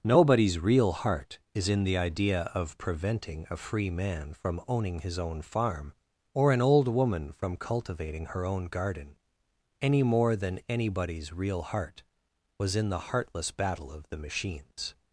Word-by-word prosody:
Nobody's 115 - +8
real 110 +3 +5
heart 80 - -3 0.2
is 100 -2 0
in 100 -1 +3
the 95 -1 +2
idea 90 +1 +1
of 85 -5 -3
preventing 85 -2 -4
a - - -3
free 100 +3 -3
man 85 -5 -4
from 85 0 -4
owning 100 -9 -2
his 90 0 -5
own 80 -3 -5
farm, 80 -4 -3 0.4
or 140 +1 +6
an 125 - +3
old 140 +1 +7
woman 115 - +1
from 90 0 -5
cultivating 80 -9 -5
her 90 0 -5
own 95 -1 -3
garden, 85 -6 -5 0.6
any 140 0 +5
more 115 -2 +4
than 95 -2 -4
anybody's 90 -9 -2
real 95 -1 -3
heart - - -6 0.5
was 100 +1 0
in 110 -1 +1
the 90 -3 -2
heartless - - -3
battle 85 -8 -3
of 75 0 -14
the 75 - -8
machines. 75 +1 -6
95 Hz, 160 wpm, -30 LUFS, 85-110 Hz, 0.6 s, Nobody's